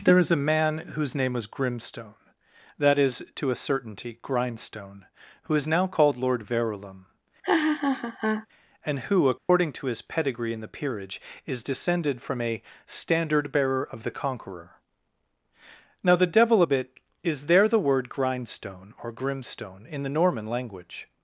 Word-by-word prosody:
There 180 -2 +8
is 175 -2 +3
a 145 -4 +3
man 155 0 +1
whose 150 -4 -1
name 130 -3 0
was 120 -3 -2
Grimstone 120 -2 -5 0.6
(that 145 -1 +5
is, 135 -3 +2
to 135 -4 -1
a - - 0
certainty, 120 -4 -3
Grindstone), 110 -6 -3 0.4
who - - -3
is 150 -1 +2
now 170 +4 +3
called 150 -7 +3
Lord 125 -1 0
Verulam, 105 -4 -4 1.8
and 145 -3 -2
who, 140 0 +3
according 180 +4 +2
to - - -8
his 120 -3 -2
pedigree 125 -7 -2
in 110 - -6
the 110 - -9
Peerage, 105 -9 -6 0.2
is 125 -4 -2
descended 145 -1 +1
from 130 -2 -4
a 115 -3 -2 0.2
"standard 155 -4 +1
bearer 135 -2 +1
of 115 - -12
the - - -2
Conqueror!" 95 -10 -7 1.3
Now, 180 -1 +7
the 180 +1 +4
devil 225 +3 +6
a - - +7
bit 135 -5 +1 0.3
is 150 -5 0
there 185 +7 +7
the 225 0 +4
word 135 -8 +1
Grindstone, 120 -7 -4
or 120 - -6
Grimstone, 120 -6 -5
in 140 +2 -7
the 140 - -3
Norman 145 -7 +1
language. 110 -7 -7
130 Hz, 155 wpm, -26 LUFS, 115-155 Hz, 1.8 s, There